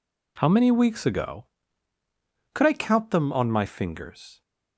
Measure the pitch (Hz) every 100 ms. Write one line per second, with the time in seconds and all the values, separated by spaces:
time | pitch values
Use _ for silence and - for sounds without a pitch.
0 | _ _ _ - 147 208 247 233 240 220
1 | 127 92 - 78 - _ _ _ _ _
2 | _ _ _ _ _ - 302 - - 220
3 | 220 180 143 139 120 110 98 - 90 80
4 | 71 - - - _ _ _